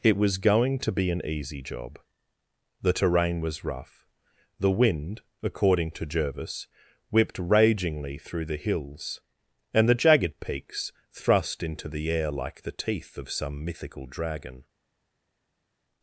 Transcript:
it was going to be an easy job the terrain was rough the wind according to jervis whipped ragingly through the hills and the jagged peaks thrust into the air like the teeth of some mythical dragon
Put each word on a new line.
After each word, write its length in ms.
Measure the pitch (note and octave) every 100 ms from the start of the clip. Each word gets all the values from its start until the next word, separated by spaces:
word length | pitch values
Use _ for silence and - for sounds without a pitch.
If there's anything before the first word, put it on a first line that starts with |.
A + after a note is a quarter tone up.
it 140 | A2+ G2
was 220 | G2+ F#2+
going 400 | G2+ G#2+ C3 C3+
to 120 | -
be 200 | F#2+ F#2
an 100 | E2+
easy 360 | C2+ D#2 C#2+ C#2+
job 380 | C2 A#1+ A#1+ D2+ _ _ _ _ _ _ _ _
the 120 | F2+
terrain 460 | - F#2 F2 F2 E2+
was 240 | D#2+ D#2
rough 440 | D2+ C2 C2 _ _ _ _ _ _ _
the 120 | G2
wind 500 | F#2+ A#2+ D#2 D#2 G#2+ _ _
according 480 | G#2+ - G2 F2+ E2
to 140 | -
jervis 640 | D2+ D#2+ D2 C#2 D2+ - - _ _ _ _
whipped 260 | A2 A2 -
ragingly 800 | F2 G#2 A2+ G#2+ F2+ D2+ C#2+ C#2+
through 280 | - E2+
the 120 | D#2 D2
hills 640 | G#2+ F2+ C#2+ D2+ - - _ _ _ _ _
and 140 | A2 A2+
the 80 |
jagged 440 | B2 D#3+ D#3 E2+ -
peaks 520 | - C#2+ - - - _ _
thrust 500 | - - G2+ - -
into 260 | E2 D#2 D2+
the 220 | D2+ D#2
air 220 | E2 D#2
like 300 | C#2+ C2 -
the 100 | -
teeth 460 | - - G2+ - -
of 120 | C2+
some 340 | - D2 C#2+
mythical 440 | E2 E2 C#2+ - C2
dragon 560 | C#2+ E2 D#2 C2 C2 - _ _ _ _ _ _ _ _ _ _ _ _ _